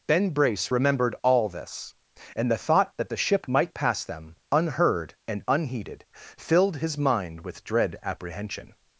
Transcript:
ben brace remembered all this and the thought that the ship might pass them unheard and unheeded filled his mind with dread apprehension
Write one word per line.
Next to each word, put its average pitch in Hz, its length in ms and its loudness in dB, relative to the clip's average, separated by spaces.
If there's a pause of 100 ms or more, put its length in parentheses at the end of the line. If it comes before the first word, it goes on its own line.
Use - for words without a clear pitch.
ben 180 240 2
brace 135 420 0
remembered 127 520 2
all 123 260 4
this - 440 -12 (420)
and 117 160 0
the 110 60 2
thought 180 400 2
that 113 120 -4
the 113 60 -4
ship - 340 0
might 147 240 0
pass 123 320 -2
them 80 320 -12 (160)
unheard 143 640 0 (100)
and 104 220 -6
unheeded 123 640 -4
filled - 640 0
his 147 220 -4
mind 92 480 0
with - 180 -10
dread 107 380 0
apprehension 90 720 -8 (260)